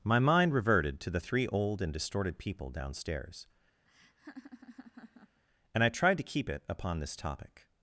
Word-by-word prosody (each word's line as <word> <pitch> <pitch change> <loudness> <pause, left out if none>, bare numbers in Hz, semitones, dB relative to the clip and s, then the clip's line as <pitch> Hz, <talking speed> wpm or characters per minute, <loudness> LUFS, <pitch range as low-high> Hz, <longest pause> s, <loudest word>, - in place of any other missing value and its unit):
My 115 +3 +5
mind 165 +6 +6
reverted 100 - +3
to - - -6
the 90 - -1
three 125 +8 0
old 100 0 -1
and 85 -5 -3
distorted 90 +3 -3
people 65 -1 -8
downstairs, 70 +2 -8 2.3
and 115 - +2
I 115 - +8
tried 180 +10 +4
to - - -4
keep 145 -3 -4
it 70 - -6
upon 85 -2 -5
this 75 - -7
topic. - - -10
100 Hz, 155 wpm, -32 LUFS, 80-125 Hz, 2.3 s, I